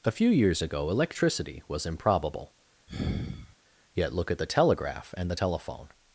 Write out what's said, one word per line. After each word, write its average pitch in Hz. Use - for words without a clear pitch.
A -
few 233
years 104
ago 76
electricity 101
was 76
improbable, 80
yet 85
look 87
at 82
the -
telegraph 92
and 90
the 87
telephone. -